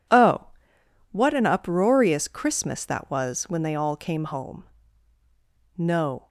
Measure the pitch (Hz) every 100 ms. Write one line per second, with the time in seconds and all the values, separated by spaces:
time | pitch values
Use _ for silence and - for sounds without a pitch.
0 | _ 247 220 - - - _ _ _ _
1 | _ 185 269 285 208 185 - 175 202 269
2 | 214 151 - - 302 - - 131 - 113
3 | - 139 127 120 - 170 160 151 151 147
4 | - 160 156 139 - - - _ _ _
5 | _ _ _ _ _ _ _ - 170 170
6 | 151 127 _